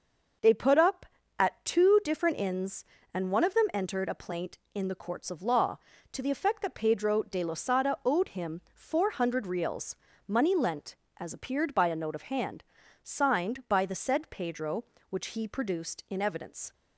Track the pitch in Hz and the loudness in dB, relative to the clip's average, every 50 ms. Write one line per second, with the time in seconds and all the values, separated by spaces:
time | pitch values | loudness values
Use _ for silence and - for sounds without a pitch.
0 | _ _ _ _ _ _ _ _ - 226 220 220 - 269 277 294 330 370 392 _ | _ _ _ _ _ _ _ _ 6 6 6 6 4 6 6 8 6 4 4 _
1 | - - _ _ _ _ _ - 190 180 - _ _ - - 339 359 381 415 415 | -20 -20 _ _ _ _ _ 0 0 0 0 _ _ 0 4 6 6 8 6 6
2 | 403 294 311 - - 339 285 - 196 190 185 185 185 190 - - - _ - _ | 4 2 -2 0 0 0 0 0 -2 -2 -2 -2 -4 -4 -6 -12 -18 _ -20 _
3 | _ _ - 190 190 185 185 220 311 381 381 440 440 403 - 202 190 185 190 190 | _ _ -4 -2 -2 2 2 2 2 4 2 2 0 2 0 -2 -4 -2 -2 -4
4 | 190 - 190 _ - - 170 170 180 - - _ _ _ _ 202 190 185 185 _ | -2 -4 -6 _ -8 -8 -6 -6 -6 -8 -10 _ _ _ _ -4 -4 -4 -4 _
5 | - - 170 - - - 180 156 180 226 254 233 - 123 - - _ _ - - | -6 -8 -8 -8 -8 -10 -10 -6 -2 0 2 2 2 0 -2 -10 _ _ -20 -20
6 | _ _ - - 233 277 277 - - 392 440 - - - - - 220 220 226 190 | _ _ -10 -6 -2 -2 -2 0 0 0 0 0 -6 -8 -6 0 2 2 2 2
7 | 208 214 214 214 - - - 180 175 165 160 - - - 254 262 254 277 269 - | 2 0 0 0 -2 -2 -4 -4 -2 -2 -4 -6 -2 0 0 2 2 0 -2 0
8 | _ 247 294 349 381 - - 190 175 160 160 180 _ _ _ _ - - - 320 | _ 0 2 2 0 -2 -4 -6 -6 -6 -8 -10 _ _ _ _ -10 -2 0 2
9 | 381 427 - - 247 247 233 254 214 180 180 175 170 127 78 - - - - _ | 2 2 0 0 0 0 0 -2 -4 -2 -2 -2 -2 -2 -4 -6 -10 -12 -14 _
10 | _ _ _ _ _ - 202 226 285 349 392 339 254 180 160 147 _ - - _ | _ _ _ _ _ -2 0 2 2 2 2 2 0 0 -2 -4 _ -16 -20 _
11 | _ _ _ - 175 165 165 - - - 247 285 320 294 269 - 180 170 165 160 | _ _ _ -12 -10 -10 -10 -14 -10 -6 -2 -2 -2 0 0 0 2 2 0 -2
12 | 160 156 156 - - - 269 262 202 127 107 165 - _ _ _ _ - _ _ | -4 -6 -6 -8 -8 -6 -4 -4 -4 -4 -6 -12 -18 _ _ _ _ -20 _ _
13 | _ - - - 285 277 240 180 175 196 247 262 - _ 208 185 196 175 190 - | _ -16 -4 0 0 2 2 0 0 -4 -6 -6 -2 _ 2 2 2 0 -4 -6
14 | - - 254 302 311 _ - - 185 170 156 - 156 151 160 220 - _ _ _ | -2 0 0 0 -2 _ -8 -6 -6 -6 -4 -6 -4 -4 -4 -4 -6 _ _ _
15 | _ _ - 185 - - - 220 220 214 - - 254 196 180 165 165 - - - | _ _ -6 -6 -6 -6 -6 -6 -6 -4 -4 -4 -2 -2 -2 -4 -4 -10 -12 -14
16 | - _ 185 185 202 208 156 165 - 90 - - - - _ _ _ _ _ | -10 _ -4 -2 -2 -2 -2 -4 -10 -10 -12 -14 -14 -14 _ _ _ _ _